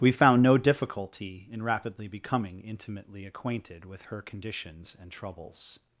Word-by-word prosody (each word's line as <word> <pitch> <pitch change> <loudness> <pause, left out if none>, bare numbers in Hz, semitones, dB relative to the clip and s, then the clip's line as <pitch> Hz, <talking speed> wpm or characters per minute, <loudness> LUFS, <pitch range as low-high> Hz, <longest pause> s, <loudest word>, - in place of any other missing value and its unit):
We 125 0 +7
found 125 -1 +7
no 130 +1 +8
difficulty 100 -9 -2
in 115 -1 -10
rapidly 115 -1 -4
becoming 100 -2 -5
intimately 100 -2 -13
acquainted 95 -5 -9
with 95 +1 -17
her 105 -2 -11
conditions 95 -6 -11
and 90 -1 -20
troubles. 90 -2 -13
105 Hz, 140 wpm, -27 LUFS, 95-115 Hz, -, no